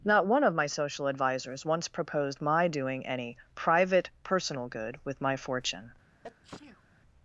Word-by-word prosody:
Not 210 -3 +6
one 255 +8 +4
of 195 - +5
my 150 -2 +3
social 145 -1 -3
advisers 130 -1 -2
once 160 +1 0
proposed 145 -5 -3
my 155 +4 +4
doing 130 -5 -4
any 120 -2 -5 0.2
private 180 +2 +4
personal 155 -9 -1
good 115 -1 -8
with 140 0 -7
my 135 -1 +1
fortune. 125 -3 -4
140 Hz, 140 wpm, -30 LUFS, 130-165 Hz, 0.2 s, Not